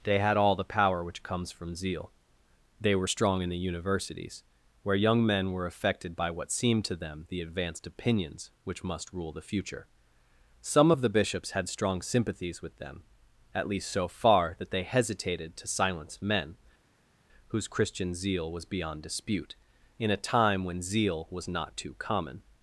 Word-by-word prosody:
They 100 -1 +4
had 105 +1 +4
all 100 -1 +6
the 95 - -3
power 95 -3 +3
which 85 - -10
comes 90 -1 -5
from 85 0 -10
zeal. 95 +1 -5 0.7
They 105 -2 +4
were 95 -1 +1
strong 95 -1 +3
in 90 - -2
the 90 - -3
Universities, 90 +1 -3 0.4
where 100 -1 +2
young 110 +3 +5
men 95 -3 +3
were 90 -1 -3
affected 90 0 -2
by 85 0 -1
what 85 - -8
seemed 115 -4 +3
to 90 - -1
them 80 -1 -10
the 90 -1 -5
advanced 85 0 -5
opinions 100 - -2
which - - -8
must - - -6
rule 85 -4 -7
the - - -10
future. - - -5 0.7
Some 145 - +7
of 165 -5 +6
the 120 - +4
Bishops 105 -2 +1
had 95 -2 -1
strong 95 -2 -1
sympathies 100 -7 -1
with - - -12
them, - - -13 0.5
at - - -1
least 100 -3 -3
so - - 0
far - - +5
that - - -9
they 95 -1 0
hesitated 90 -8 -1
to - - -12
silence 90 -5 0
men, 95 -6 0 0.9
whose - - -2
Christian 90 -2 -1
zeal 90 -3 -2
was 85 -1 -8
beyond 80 -5 -5
dispute, - - -4 0.4
in 110 -2 +1
a 100 - +4
time 105 -4 +4
when 90 0 -5
zeal 95 -3 0
was 90 -2 -8
not 90 -4 -4
too - - -7
common. - - -3
95 Hz, 180 wpm, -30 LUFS, 85-100 Hz, 0.9 s, Some